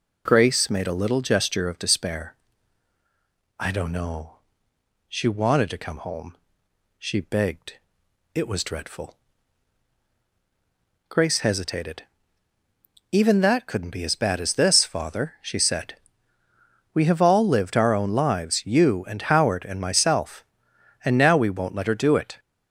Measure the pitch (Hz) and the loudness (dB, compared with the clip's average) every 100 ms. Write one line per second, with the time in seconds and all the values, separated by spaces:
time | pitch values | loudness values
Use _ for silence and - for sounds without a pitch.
0 | _ _ - 117 123 - - 98 92 90 | _ _ 4 6 6 2 -2 -4 -4 -4
1 | 104 131 123 104 - 98 90 87 95 - | -2 -2 0 0 0 -4 -6 -6 -2 -2
2 | 90 80 80 _ _ _ _ _ _ _ | -2 -8 -12 _ _ _ _ _ _ _
3 | _ _ _ _ _ - 98 98 85 87 | _ _ _ _ _ -8 -4 -4 -4 -4
4 | 85 80 78 _ _ _ _ _ _ _ | -6 -8 -12 _ _ _ _ _ _ _
5 | _ - 123 104 110 143 95 85 - 76 | _ -2 -2 0 2 2 0 -6 -12 -12
6 | - 82 82 - _ _ _ _ _ _ | -12 -12 -14 -20 _ _ _ _ _ _
7 | - 107 - 104 101 80 - - _ _ | -6 -6 -2 -2 0 -4 -18 -20 _ _
8 | _ _ _ 165 151 92 - 80 - - | _ _ _ -6 -4 -6 -6 -8 -10 -14
9 | 80 _ _ _ _ _ _ _ _ _ | -16 _ _ _ _ _ _ _ _ _
10 | _ _ _ _ _ _ _ _ _ _ | _ _ _ _ _ _ _ _ _ _
11 | _ - 160 - 113 98 90 90 80 - | _ 0 0 0 -2 -2 -4 -8 -8 -14
12 | - _ _ _ _ _ _ _ _ _ | -18 _ _ _ _ _ _ _ _ _
13 | _ 190 220 202 190 247 - 107 87 87 | _ 2 4 4 4 0 -2 -6 -6 -8
14 | 82 - 104 90 85 - 175 - - 85 | -6 -2 -2 -2 -2 2 4 4 2 -4
15 | 80 95 156 _ - 98 - 85 - - | -6 -6 -6 _ -8 -2 -2 -2 -8 -20
16 | _ _ _ _ _ _ _ _ _ 160 | _ _ _ _ _ _ _ _ _ 0
17 | 156 165 175 196 220 123 90 117 113 104 | 2 4 6 6 4 2 2 2 2 2
18 | 101 110 151 92 80 - 98 131 165 92 | 0 0 0 -2 -2 -6 0 4 4 2
19 | 92 107 - 156 143 92 - 95 92 90 | -4 -8 2 4 4 0 -6 -6 -2 0
20 | 165 135 - - _ _ _ _ _ _ | 2 0 -4 -14 _ _ _ _ _ _
21 | 135 123 147 165 110 95 95 98 98 107 | 0 4 6 4 2 -2 -6 -4 -4 0
22 | 143 135 - - _ _ _ | 2 2 -2 -18 _ _ _